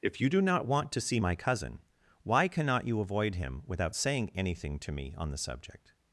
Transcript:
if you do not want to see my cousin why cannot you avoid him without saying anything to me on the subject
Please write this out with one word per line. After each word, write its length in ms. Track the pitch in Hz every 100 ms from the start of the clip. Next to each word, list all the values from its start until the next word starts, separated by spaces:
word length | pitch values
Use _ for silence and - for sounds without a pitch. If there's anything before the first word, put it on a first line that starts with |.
if 180 | 101 -
you 100 | 127
do 120 | 185
not 240 | 190 180
want 260 | 117 143 147
to 80 | 117
see 180 | - 120
my 180 | 90
cousin 440 | 87 - 120 65 57 _ _ _ _
why 240 | - 123 180
cannot 400 | 175 147 123 -
you 140 | 110
avoid 340 | 98 101 107
him 280 | 90 67 67
without 300 | - 90 85
saying 360 | - 135 139 107
anything 460 | 95 95 85 73 73
to 140 | -
me 200 | 71 67 -
on 140 | 80
the 60 | 67
subject 560 | - 60 - - _ _ _